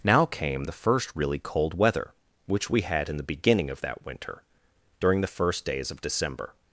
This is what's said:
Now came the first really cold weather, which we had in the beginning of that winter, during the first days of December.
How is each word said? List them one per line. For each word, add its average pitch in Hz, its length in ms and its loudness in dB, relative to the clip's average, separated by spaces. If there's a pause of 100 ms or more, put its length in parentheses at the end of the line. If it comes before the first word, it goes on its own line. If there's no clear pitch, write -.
Now 123 220 6
came 69 380 -4
the 69 120 -6
first - 400 0
really 73 260 -2
cold 78 360 -2
weather, 107 380 2 (340)
which 98 220 -2
we 113 140 2
had 76 260 -2
in 76 80 -4
the 73 60 -6
beginning 80 460 2
of 69 120 -8
that 65 240 -8
winter, - 380 -12 (580)
during 95 200 4
the 95 60 0
first - 380 -2
days 69 260 -4
of 76 100 -12
December. - 540 -6 (180)